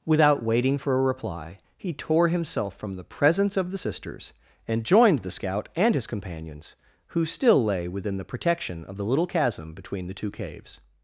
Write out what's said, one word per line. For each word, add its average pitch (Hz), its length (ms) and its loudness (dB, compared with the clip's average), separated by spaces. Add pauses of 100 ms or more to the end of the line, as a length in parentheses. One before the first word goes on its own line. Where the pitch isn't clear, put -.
Without 151 380 4
waiting 123 380 2
for 135 180 0
a 131 60 2
reply, 92 560 -4 (180)
he 180 160 -6
tore 165 360 2
himself 156 460 -2
from 98 180 -8
the 90 100 -10
presence 175 520 2
of 180 140 0
the 190 80 -6
sisters, - 560 -6 (340)
and 113 200 -2
joined 196 340 8
the 95 120 -4
scout 95 440 -2
and 208 180 2
his 135 140 0
companions, 80 680 -8 (320)
who 165 180 0
still 170 380 4
lay 95 220 0
within 98 300 -4
the 95 80 -4
protection 101 640 -4
of 101 100 -12
the 101 100 -4
little 147 220 0
chasm 110 460 -2
between 92 340 -6
the 95 60 -8
two 101 180 -6
caves. - 480 -12 (240)